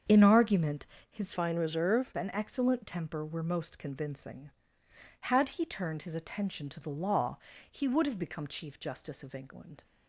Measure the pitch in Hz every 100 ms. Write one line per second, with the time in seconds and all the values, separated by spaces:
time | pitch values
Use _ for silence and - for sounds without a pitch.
0 | - 208 202 226 220 190 156 147 - -
1 | _ - 196 - 170 170 165 160 175 226
2 | 262 160 190 208 214 - 247 247 - 175
3 | 160 156 156 165 165 175 156 - 143 139
4 | 147 139 - 127 143 _ _ _ _ -
5 | - _ - 254 277 - 330 - 175 156
6 | 175 160 - - 196 - 143 - 151 143
7 | 190 180 123 139 - - - - 277 269
8 | 285 208 170 - 147 - 151 - 151 127
9 | - 135 131 135 135 - 165 143 _ _